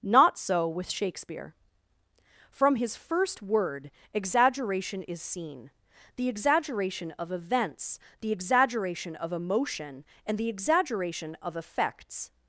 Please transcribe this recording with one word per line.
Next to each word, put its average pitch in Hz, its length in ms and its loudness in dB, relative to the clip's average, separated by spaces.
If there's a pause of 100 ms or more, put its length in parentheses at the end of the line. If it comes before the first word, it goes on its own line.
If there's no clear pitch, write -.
Not 262 340 8
so 175 300 0
with 170 220 -4
Shakespeare. 160 640 -6 (920)
From 277 260 4
his 233 220 0
first - 460 -2
word, 175 480 0 (240)
exaggeration 202 920 2
is 170 180 -8
seen: 147 480 -12 (460)
the 247 120 -2
exaggeration 208 840 0
of 170 200 -6
events, 180 680 -2 (220)
the 220 120 -2
exaggeration 190 840 0
of 165 160 -6
emotion, 175 720 -4 (220)
and 214 120 -2
the 226 100 0
exaggeration 196 920 -2
of 165 140 -6
effects. - 760 -6 (160)